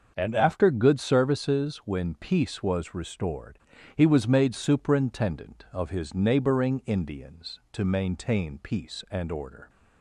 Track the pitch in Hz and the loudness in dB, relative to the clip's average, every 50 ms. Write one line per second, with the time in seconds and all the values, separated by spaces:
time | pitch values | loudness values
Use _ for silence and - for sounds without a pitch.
0 | _ _ _ - 90 110 113 - 139 160 - - 208 190 143 107 110 139 151 135 | _ _ _ -4 -4 -2 0 2 2 2 4 4 4 4 4 6 4 4 4 4
1 | - - 143 127 127 135 143 - - - 139 139 143 151 - - _ - 95 92 | 0 2 4 4 4 2 0 -2 0 -2 -2 -2 -2 -4 -8 -10 _ -4 -4 -2
2 | 90 87 82 _ - - 185 180 131 - - - - 98 90 87 85 - - 90 | -2 -4 -6 _ -4 -2 0 0 0 -2 -4 -4 -2 0 0 0 -2 -6 -10 -10
3 | 82 - - - - 87 76 65 55 60 - _ _ _ - - - - - - | -10 -10 -8 -6 -4 -4 -4 -6 -12 -16 -20 _ _ _ -20 -20 -20 -12 2 4
4 | 151 160 151 135 107 113 131 135 135 131 107 - - - 143 143 _ - 143 139 | 4 6 6 4 4 4 4 4 4 2 0 -4 0 0 0 0 _ 0 2 2
5 | 135 123 - - 110 95 78 67 64 - - _ - _ - 90 90 78 95 92 | 2 -2 -2 -2 -2 -2 -2 -6 -12 -18 -20 _ -20 _ -6 -6 -6 -4 -4 -6
6 | 80 - - 92 98 110 127 143 127 135 131 131 127 127 135 131 _ - 107 95 | -6 -4 -2 0 2 2 2 2 2 2 0 2 0 0 -2 -4 _ -2 -2 -2
7 | 80 71 76 67 65 71 82 85 82 - - - _ _ - - 101 92 95 95 | -2 -4 -8 -12 -14 -18 -20 -18 -18 -18 -18 -18 _ _ -6 -2 0 0 0 0
8 | 95 92 90 - - - 117 101 87 76 69 69 - - - 98 - - - - | 0 -2 -4 -4 -2 -2 -2 -2 -2 -4 -8 -12 -8 -6 -6 -6 -6 -8 -14 -16
9 | - _ - 92 87 80 85 76 69 65 - - - _ _ _ _ _ _ _ | -14 _ -6 -6 -4 -4 -6 -6 -8 -10 -14 -20 -20 _ _ _ _ _ _ _